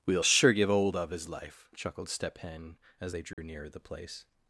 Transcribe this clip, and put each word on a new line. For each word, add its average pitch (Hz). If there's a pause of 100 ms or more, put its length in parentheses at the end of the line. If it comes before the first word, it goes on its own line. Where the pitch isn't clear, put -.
"We'll 92
sure -
give 101
old 101
of 87
his 85
life," -
chuckled -
Step -
Hen, 80 (220)
as 90
they 85
drew -
nearer 78
the -
place. - (240)